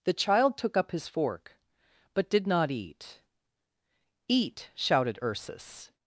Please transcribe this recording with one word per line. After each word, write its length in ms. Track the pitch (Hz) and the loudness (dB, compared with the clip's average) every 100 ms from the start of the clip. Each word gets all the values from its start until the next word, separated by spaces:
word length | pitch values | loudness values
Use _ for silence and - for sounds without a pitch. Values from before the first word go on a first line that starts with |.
The 100 | - | -2
child 440 | 180 - 208 269 - | -2 2 4 4 2
took 200 | 220 190 | 0 0
up 160 | 180 | 0
his 160 | 170 - | -6 -6
fork, 520 | - 139 90 - _ _ _ _ _ _ | -2 -2 -4 -14 _ _ _ _ _ _
but 160 | - 190 | -4 0
did 160 | 208 196 | 0 2
not 240 | 175 151 | 2 2
eat. 520 | 127 90 - - - _ _ _ _ _ _ _ _ _ _ - | -2 -6 -14 -20 -20 _ _ _ _ _ _ _ _ _ _ 0
"Eat," 420 | 254 196 - - | 0 0 -6 -18
shouted 440 | - - 143 123 104 | -8 0 2 2 -2
Ursus. 680 | 123 104 - - - - - _ | -4 -4 -10 -16 -18 -20 -20 _